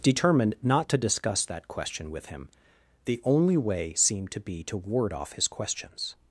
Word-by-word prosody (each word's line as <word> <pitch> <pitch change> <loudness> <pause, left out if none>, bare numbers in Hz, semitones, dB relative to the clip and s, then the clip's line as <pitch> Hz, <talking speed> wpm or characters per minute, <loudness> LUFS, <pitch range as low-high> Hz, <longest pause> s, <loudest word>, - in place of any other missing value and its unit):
Determined 135 -5 +4
not 135 +5 +3
to 140 - +4
discuss 115 -6 +1
that - - -11
question 80 -1 -7
with 80 - -11
him, 70 +1 -14 0.6
the 120 -1 -2
only 160 +8 +4
way 95 - -1
seemed 95 +3 +4
to - - -7
be 95 -6 -10
to 105 - -7
ward 105 +2 -2
off 70 -2 -9
his - - +2
questions. - - -6
110 Hz, 180 wpm, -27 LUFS, 90-130 Hz, 0.6 s, Determined